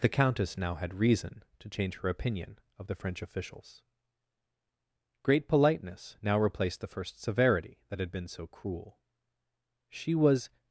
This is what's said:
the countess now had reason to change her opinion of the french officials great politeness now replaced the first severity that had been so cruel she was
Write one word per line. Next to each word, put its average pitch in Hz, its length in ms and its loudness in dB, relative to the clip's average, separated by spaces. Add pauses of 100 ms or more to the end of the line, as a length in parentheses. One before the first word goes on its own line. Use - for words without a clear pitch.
the 117 80 2
countess 127 480 0
now 87 180 -2
had 85 200 -6
reason 104 480 2 (160)
to 107 100 -16
change 98 300 -4
her 92 100 -2
opinion 101 480 -4 (220)
of 98 100 -12
the 98 80 -4
french 92 260 -6
officials - 600 -12 (1400)
great 143 260 2
politeness 143 720 0
now 104 180 2
replaced 101 440 0
the 95 40 -8
first - 340 -10
severity 107 680 2
that 95 100 -8
had 90 120 -4
been 90 180 -8
so 82 180 -12
cruel 92 520 -10 (920)
she - 260 -4
was 143 360 6 (200)